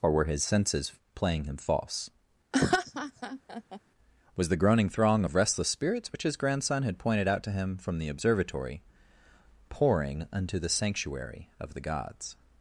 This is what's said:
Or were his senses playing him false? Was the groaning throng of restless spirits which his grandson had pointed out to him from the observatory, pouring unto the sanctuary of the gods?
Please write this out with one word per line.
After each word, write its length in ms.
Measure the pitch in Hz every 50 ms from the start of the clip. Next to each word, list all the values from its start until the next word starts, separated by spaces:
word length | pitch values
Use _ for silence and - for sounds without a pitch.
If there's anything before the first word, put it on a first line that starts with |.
Or 100 | - 85
were 140 | 76 78 78
his 180 | 80 76 73 -
senses 500 | - 107 104 98 - - 73 67 - - _ _ _ _
playing 300 | - 101 90 82 78 73
him 120 | 73 69
false? 520 | 71 - - 78 - - - - - - - _ _ _ _ _ _ _ _ - 269 269 - 370 370 349 - - 285 294 277 _ - - 202 262 269 _ - - 226 - _ 190 208 _ _ _ _ _ _ _ _ _ _ _
Was 120 | - 92 80
the 80 | 92
groaning 320 | 80 92 101 113 117 104 92
throng 360 | - - 110 107 110 110
of 120 | 95 69 71
restless 340 | 92 104 - - - -
spirits 440 | - - _ 135 170 233 247 - -
which 100 | - -
his 140 | - 160 143
grandson 460 | - - 135 139 277 - - 143 135 135
had 160 | 113 90 -
pointed 280 | - 117 110 104 98
out 180 | 95 101 - -
to 80 | 107
him 260 | 98 98 95 95 92
from 220 | 92 - - 87 80
the 100 | 80 76
observatory, 760 | 73 71 - 113 117 98 87 - - 69 65 64 71 82 _ - _ _ _ _ _ _ _ - - _ _ - - _ - _
pouring 580 | - - 147 139 107 82 73 69 69 78 82 - -
unto 260 | 101 95 90 - 90
the 100 | 80 85
sanctuary 840 | - - 107 104 101 - - - 69 65 64 60 - - - _ _ _
of 140 | - 76 73
the 80 | 69
gods? 560 | 69 78 78 73 - 50 - _ - - - _ _ _ _ _